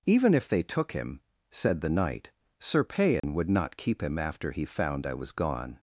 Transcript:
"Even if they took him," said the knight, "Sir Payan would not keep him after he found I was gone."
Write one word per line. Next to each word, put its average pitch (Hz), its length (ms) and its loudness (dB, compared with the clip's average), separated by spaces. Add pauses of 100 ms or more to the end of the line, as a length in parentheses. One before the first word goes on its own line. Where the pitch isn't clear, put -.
"Even 233 260 6
if 135 160 2
they 90 140 2
took - 300 -4
him," 64 280 -6 (300)
said 85 300 0
the 80 80 -2
knight, 78 420 0 (280)
"Sir - 240 0
Payan 95 520 0
would 85 160 0
not 95 260 0
keep - 240 -2
him 76 160 -2
after 78 340 -4
he 76 140 -4
found 73 400 -2
I 67 80 -4
was 65 180 -8
gone." 64 460 -4 (240)